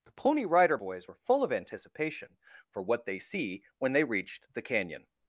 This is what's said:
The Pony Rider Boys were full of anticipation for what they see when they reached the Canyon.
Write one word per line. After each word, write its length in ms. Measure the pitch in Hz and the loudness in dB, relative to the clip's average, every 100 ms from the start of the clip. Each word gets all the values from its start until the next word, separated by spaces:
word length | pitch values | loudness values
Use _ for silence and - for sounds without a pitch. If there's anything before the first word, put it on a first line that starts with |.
The 60 | - | -20
Pony 340 | - 262 302 | -2 0 2
Rider 320 | 196 170 180 | 4 6 6
Boys 360 | 135 98 92 - | 4 -2 -8 -12
were 80 | |
full 280 | 87 - 269 | -12 0 2
of 100 | 247 | 2
anticipation 840 | 113 110 104 - - 156 151 - 92 _ - _ | -2 -4 -12 -12 -6 -6 -6 -16 _ _ -20 _
for 120 | 101 | -8
what 220 | 92 117 | 0 0
they 140 | - 95 | 0 -6
see 440 | - 202 110 92 _ _ | -4 -4 -4 -6 _ _
when 140 | 131 | 2
they 100 | 135 | 2
reached 500 | 147 101 90 - _ | 2 -2 -4 -12 _
the 80 | - | -12
Canyon. 460 | - 113 90 73 _ _ | -2 -2 -2 -8 _ _